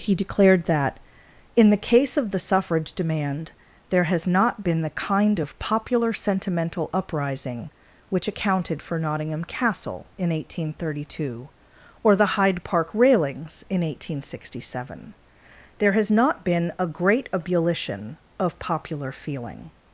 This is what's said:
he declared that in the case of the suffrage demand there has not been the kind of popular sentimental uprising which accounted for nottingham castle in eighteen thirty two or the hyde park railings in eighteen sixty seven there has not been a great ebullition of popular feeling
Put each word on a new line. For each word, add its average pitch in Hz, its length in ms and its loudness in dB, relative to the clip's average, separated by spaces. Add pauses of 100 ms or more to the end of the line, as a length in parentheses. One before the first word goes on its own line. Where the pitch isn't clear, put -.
he 202 140 2
declared 190 500 4
that 147 340 0 (580)
in 214 140 8
the 208 60 4
case 240 400 2
of 233 140 -2
the 190 80 -2
suffrage 170 540 0
demand 156 580 -4 (380)
there 180 160 4
has 170 240 0
not 196 340 2
been 165 180 2
the 156 140 -4
kind 202 460 2
of 147 200 -6
popular 226 540 0
sentimental 175 800 -2
uprising 139 760 -4 (400)
which 185 180 0
accounted 185 540 -2
for 170 160 -4
nottingham 156 460 -4
castle - 600 -4 (120)
in 175 120 0
eighteen 156 440 -4
thirty 151 500 -6
two 123 240 -6 (540)
or 208 120 6
the 196 220 2
hyde 190 260 2
park 165 300 0
railings 165 800 2
in 185 120 2
eighteen 151 380 -4
sixty - 420 -10
seven - 520 -10 (640)
there 202 140 4
has 214 200 2
not 233 320 4
been 170 340 0
a 180 100 0
great 185 460 2
ebullition 160 840 -2 (200)
of 180 220 -2
popular 143 540 -6
feeling 131 580 -10 (220)